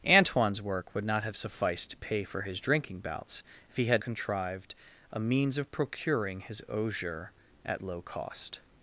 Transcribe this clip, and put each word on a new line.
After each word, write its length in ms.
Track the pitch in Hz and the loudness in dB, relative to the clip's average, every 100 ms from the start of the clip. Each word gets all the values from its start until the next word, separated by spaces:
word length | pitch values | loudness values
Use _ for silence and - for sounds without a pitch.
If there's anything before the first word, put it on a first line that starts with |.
Antoine's 560 | - 190 180 131 107 98 | 8 8 8 4 4 2
work 340 | 101 92 - | -2 -4 -2
would 100 | - | -2
not 180 | 104 107 | 0 0
have 140 | 107 101 | 0 -4
sufficed 540 | 110 - 92 87 - | -6 0 0 2 -2
to 60 | - | -6
pay 260 | - 107 | -2 -2
for 180 | 95 98 | -2 -4
his 180 | 98 92 | -4 -4
drinking 400 | - 151 - 92 | 2 2 0 -8
bouts 440 | - 78 - - - - - | -6 -6 -6 -8 -8 -20 -8
if 60 | - | -2
he 100 | 117 | 4
had 180 | 117 | 4
contrived 760 | 123 113 - 101 92 95 - - - - - | 2 -4 -2 0 -2 -6 -10 -18 -18 -20 -8
a 80 | 113 | -2
means 380 | 110 131 139 135 | 2 4 2 0
of 140 | 139 | -4
procuring 680 | - 139 - - 135 98 95 | -2 -4 -2 0 2 0 -4
his 220 | - 107 - | -8 -10 -4
osier 640 | 110 110 - 87 80 90 - - - - | 0 0 -2 -4 -6 -10 -16 -20 -12 -6
at 180 | 95 | -4
low 180 | 95 87 | -4 -6
cost. 580 | - - 57 - - - _ - | -6 -6 -6 -8 -10 -12 _ -20